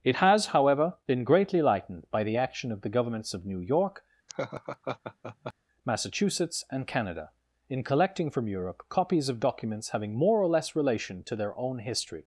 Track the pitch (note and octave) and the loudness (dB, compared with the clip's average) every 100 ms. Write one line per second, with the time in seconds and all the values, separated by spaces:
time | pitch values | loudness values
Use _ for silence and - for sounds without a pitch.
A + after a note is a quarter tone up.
0 | B2+ B2+ F#3+ G#3+ - D3+ C#3 C#3 D#3+ - | 2 4 6 6 4 4 6 4 2 -2
1 | - B2+ A#2+ E3+ G3 F3 C#3+ G2 - F2 | -2 -2 4 4 4 4 4 2 -2 -14
2 | - G#2+ G#2+ A2+ C3 - B2 G#2+ G#2+ A#2+ | -4 -2 0 0 -2 -4 -8 -6 -2 0
3 | A#2+ A2+ A2 F#2+ F#2+ F#2+ F2+ D3 F#3+ - | 0 -4 -6 -8 -6 -6 0 2 2 -4
4 | _ _ _ - - - - C#3 - B2 | _ _ _ -8 -8 -8 -12 -10 -8 -8
5 | A2+ _ A2 - A#2 - _ _ - A2 | -12 _ -16 -12 -14 -14 _ _ -4 -4
6 | G#2 - G3+ - E3+ - - C3+ B2+ C3+ | -4 -2 -2 0 -4 -4 -8 -8 -4 -4
7 | G2+ E2 D2+ _ _ _ _ C3 A2+ C#3 | -4 -6 -12 _ _ _ _ -6 0 2
8 | F#3+ - D#3 - A2+ F#2+ F2+ - - - | 2 0 -2 -2 -2 -4 -6 -8 -4 -2
9 | F3+ E3+ C3+ A#2+ C3 - A2 G#2+ - A2 | 2 2 0 0 -2 -2 -6 -6 -6 -4
10 | G#2+ A2 F3+ A3 F3+ E3 - D#3+ C#3 A2 | -4 2 4 4 4 2 0 0 2 0
11 | - F#2 - A#2 G#2 - B2+ B2+ G#2+ A2 | -4 -10 -8 -4 -4 -4 -6 -6 -6 -6
12 | - E2 - | -6 -12 -12